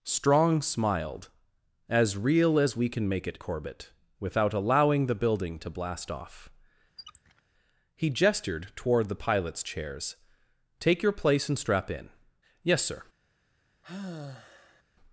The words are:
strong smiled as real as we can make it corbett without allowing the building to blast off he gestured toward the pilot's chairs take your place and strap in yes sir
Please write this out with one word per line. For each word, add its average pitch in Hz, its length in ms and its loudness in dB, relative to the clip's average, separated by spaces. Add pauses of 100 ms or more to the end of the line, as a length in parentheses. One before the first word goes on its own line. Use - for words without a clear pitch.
strong 156 600 4
smiled 82 640 -2 (580)
as 110 300 2
real 156 420 4
as 143 160 2
we 120 140 0
can 113 180 -2
make 95 200 -2
it 82 140 -10
corbett 76 540 -8 (260)
without 104 340 0
allowing 139 520 2
the 123 100 0
building 95 440 -2
to - 100 -10
blast 87 420 -8
off - 380 -12 (1500)
he 160 140 -2
gestured 110 680 0
toward 117 340 0
the 98 60 -4
pilot's 92 480 -2
chairs - 520 -8 (640)
take 170 220 2
your 208 100 4
place 143 380 0
and 143 80 0
strap 95 340 0
in 62 180 -10 (540)
yes 165 200 2
sir - 200 -8 (2000)